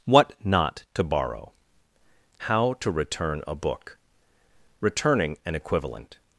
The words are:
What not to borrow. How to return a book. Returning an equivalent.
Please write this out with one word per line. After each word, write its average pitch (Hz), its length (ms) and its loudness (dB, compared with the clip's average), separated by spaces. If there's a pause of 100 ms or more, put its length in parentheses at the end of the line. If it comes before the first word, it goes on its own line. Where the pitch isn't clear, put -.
What 135 280 4 (100)
not 92 400 2 (120)
to - 80 0
borrow. 67 500 -4 (960)
How 117 320 2
to 110 100 0
return 78 560 -2
a 76 80 -6
book. 76 460 -6 (800)
Returning 104 640 0
an 82 120 -4
equivalent. 69 640 -4 (180)